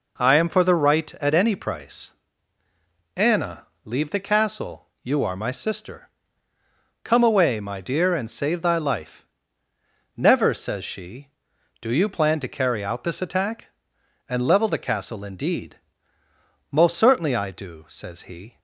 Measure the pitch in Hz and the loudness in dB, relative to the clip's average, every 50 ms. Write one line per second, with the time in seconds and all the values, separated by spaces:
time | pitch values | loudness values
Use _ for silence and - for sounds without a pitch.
0 | _ _ _ - 123 127 139 156 170 165 - 190 175 180 180 165 143 143 151 160 | _ _ _ 0 4 4 6 4 4 4 2 2 4 4 4 4 4 4 4 2
1 | 156 - - - 143 143 147 147 208 226 202 - - 110 90 78 71 - - - | 0 -6 -10 -4 -2 2 2 2 2 2 -2 -2 -4 -6 -6 -6 -10 -12 -12 -12
2 | - - _ _ _ _ _ _ _ _ _ _ _ _ _ _ _ _ _ _ | -12 -14 _ _ _ _ _ _ _ _ _ _ _ _ _ _ _ _ _ _
3 | _ _ _ 175 202 240 226 185 120 90 82 - - _ _ _ _ 107 117 131 | _ _ _ 0 2 2 2 2 0 -4 -8 -12 -16 _ _ _ _ -4 -2 -2
4 | 151 147 - 196 190 - 208 214 220 214 - - 107 90 80 - _ _ _ _ | -2 -2 -4 -6 -2 0 2 2 2 0 -2 -6 -6 -8 -8 -12 _ _ _ _
5 | _ 120 143 147 117 95 92 95 107 120 127 - - 220 208 - - - 87 - | _ -2 0 0 2 0 -2 -2 -2 -4 -4 -2 -4 -4 -4 -4 -8 -14 -16 -16
6 | - _ _ _ _ _ _ _ _ _ _ _ _ _ _ _ _ _ _ _ | -18 _ _ _ _ _ _ _ _ _ _ _ _ _ _ _ _ _ _ _
7 | _ - 233 226 240 233 220 196 175 139 117 107 101 101 101 98 95 - 131 156 | _ 2 4 4 4 4 4 4 4 4 2 -2 -4 -6 -8 -8 -6 -4 0 0
8 | 175 185 180 147 117 107 - - 143 147 170 170 160 175 170 170 156 147 120 87 | 2 0 0 -2 -4 -6 -6 -4 -2 -2 -2 0 0 0 0 0 0 -2 -2 -2
9 | 78 - - - _ _ _ _ _ _ _ _ _ _ _ _ _ _ _ _ | -4 -12 -20 -20 _ _ _ _ _ _ _ _ _ _ _ _ _ _ _ _
10 | _ _ _ - 127 190 254 233 233 156 113 - - - 110 98 92 - - - | _ _ _ 2 4 4 4 6 2 0 0 0 -4 -4 -6 -6 -6 -10 -10 -10
11 | 90 87 104 131 143 _ _ _ _ _ _ _ _ _ _ _ - 113 120 147 | -12 -12 -12 -14 -16 _ _ _ _ _ _ _ _ _ _ _ -4 -2 2 2
12 | 196 214 - - 156 151 156 156 135 117 - - 131 127 120 107 101 98 113 127 | 0 0 0 0 2 2 2 0 -4 -8 -4 -2 -2 0 0 -2 -2 -4 -6 -4
13 | - 175 160 - 180 156 - 185 196 214 226 - - _ _ _ _ _ _ _ | -4 -6 -4 -4 -6 -2 -2 -2 -2 -2 -6 -10 -16 _ _ _ _ _ _ _
14 | _ _ _ _ _ - 127 123 123 135 175 202 226 202 160 - - - 113 101 | _ _ _ _ _ -4 -2 -2 4 4 4 4 4 2 -2 -2 0 -2 -2 -2
15 | - - 117 101 101 101 98 92 135 170 180 120 85 76 - _ _ _ _ _ | -2 -6 -8 -8 -8 -10 -8 -4 -4 -2 -2 -4 -6 -10 -16 _ _ _ _ _
16 | _ _ _ _ _ _ _ _ _ _ _ _ _ _ - 151 170 165 - - | _ _ _ _ _ _ _ _ _ _ _ _ _ _ 4 4 4 4 4 4
17 | 214 247 262 - 170 147 127 107 101 98 92 - 101 90 85 80 78 - - - | 6 6 6 4 2 0 0 0 -2 -4 -6 -8 -10 -10 -10 -14 -16 -16 -14 -12
18 | - 92 85 - - - 90 85 95 120 _ _ | -12 -12 -12 -12 -14 -14 -14 -14 -14 -18 _ _